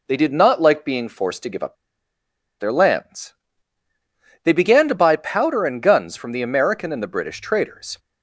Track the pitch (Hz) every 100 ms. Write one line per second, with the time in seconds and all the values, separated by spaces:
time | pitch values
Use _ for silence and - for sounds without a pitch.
0 | - 135 151 147 214 262 160 147 - 127
1 | 117 - 92 - 120 92 71 _ _ _
2 | _ _ _ _ _ _ 104 135 185 85
3 | - - - _ _ _ _ _ _ _
4 | _ _ _ _ 165 160 180 254 311 208
5 | 170 156 - 202 311 262 160 123 170 170
6 | 85 - 120 123 120 135 151 214 170 135
7 | 101 95 78 - - 214 - - - -
8 | _ _